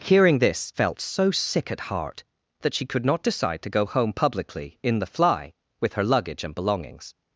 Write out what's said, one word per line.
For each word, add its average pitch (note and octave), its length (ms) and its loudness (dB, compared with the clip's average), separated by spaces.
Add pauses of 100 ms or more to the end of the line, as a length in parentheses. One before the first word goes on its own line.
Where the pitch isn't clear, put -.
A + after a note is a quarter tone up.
Hearing F#3 360 6
this, - 340 0
Felt F#2+ 280 0
so F#3+ 300 0
sick - 400 -4
at - 200 -8
heart E2+ 320 -6 (380)
that D3 140 -4
she C3 100 -4
could B2 200 -4
not D3 180 2
decide E2+ 400 -2
to G#2 80 -8
go G#2 180 2
home A2+ 260 0
publicly F2+ 720 -4
in A#2 160 2
the F#2 80 0
fly F#2 480 0 (260)
with A2+ 140 0
her G2+ 100 0
luggage G#2 400 0
and D#2 100 -8
belongings. F2+ 600 -4 (220)